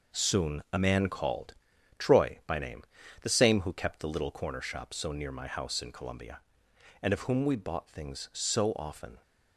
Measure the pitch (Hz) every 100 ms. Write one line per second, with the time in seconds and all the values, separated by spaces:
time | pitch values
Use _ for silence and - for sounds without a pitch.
0 | _ - - 104 80 73 - 92 95 98
1 | 98 - 69 60 - - _ _ _ _
2 | - 101 71 - - 78 65 58 - -
3 | - - 117 - 120 110 90 - 85 -
4 | 78 78 71 - 80 64 - 65 62 -
5 | 80 73 71 65 65 - 65 - 60 -
6 | 62 62 58 - _ _ _ _ - -
7 | 104 98 - 127 143 127 92 80 - -
8 | 71 67 - - - - 107 - 76 -
9 | - 76 _ _ _